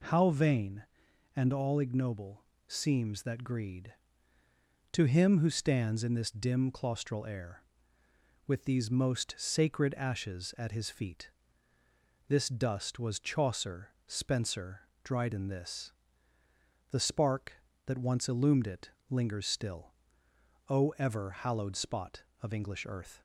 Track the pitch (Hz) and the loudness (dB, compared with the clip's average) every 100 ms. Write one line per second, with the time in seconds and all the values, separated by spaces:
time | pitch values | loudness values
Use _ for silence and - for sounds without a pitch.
0 | - 165 185 143 156 131 98 98 - _ | 2 4 6 6 4 4 0 -8 -14 _
1 | _ _ _ - 127 139 139 143 139 127 | _ _ _ 2 2 2 2 2 2 0
2 | 127 104 98 104 _ _ _ - 156 131 | 0 -4 -8 -16 _ _ _ -4 0 2
3 | 110 101 123 117 123 120 101 90 107 - | 0 -4 -6 -8 -4 -4 -4 -8 -14 -20
4 | _ _ _ _ _ _ _ _ _ - | _ _ _ _ _ _ _ _ _ 2
5 | 147 151 190 196 160 - - 131 113 110 | 6 8 8 6 4 2 2 2 2 0
6 | 117 117 113 107 120 127 131 - 127 113 | 0 0 -2 -2 0 2 0 -2 -4 -4
7 | - 107 110 98 87 - _ _ _ _ | -6 -6 -6 -10 -10 -18 _ _ _ _
8 | _ _ _ _ - 135 - 131 110 127 | _ _ _ _ -2 -2 2 0 2 2
9 | 131 123 - - - - 156 - 139 - | 2 0 -4 -6 -2 2 2 2 0 0
10 | 131 123 104 90 87 - 113 110 104 - | -4 -4 -6 -8 -10 -8 -6 -4 -6 -6
11 | 98 85 - _ _ _ _ _ _ _ | -8 -8 -20 _ _ _ _ _ _ _
12 | _ _ _ 139 - 120 127 101 - - | _ _ _ 0 2 0 0 -2 -6 -6
13 | 117 101 - - 135 - 101 87 101 _ | -4 -4 -4 0 2 0 -6 -8 -14 _
14 | _ - - 131 113 - 92 98 _ _ | _ -8 -2 0 0 -4 -8 -14 _ _
15 | - 127 120 101 98 92 87 - - _ | -4 -2 -2 -2 -4 -6 -8 -12 -12 _
16 | _ _ _ _ _ _ _ _ _ 131 | _ _ _ _ _ _ _ _ _ -2
17 | - - 143 135 - - _ _ - 127 | 0 2 2 2 -6 -20 _ _ -6 -2
18 | 123 123 - 120 139 143 107 90 - _ | 0 0 0 2 6 6 2 -6 -16 _
19 | _ 127 120 101 - - 107 82 - _ | _ 0 0 -2 -4 -4 -4 -8 -14 _
20 | _ _ _ _ _ _ - 135 143 - | _ _ _ _ _ _ 0 2 2 2
21 | 135 110 98 95 123 113 101 95 - 113 | -2 -2 -6 -6 -2 -2 -2 -4 -4 -6
22 | 90 - _ _ 104 110 101 95 - 98 | -6 -14 _ _ -6 -4 -4 -6 -8 -10
23 | 85 - | -12 -18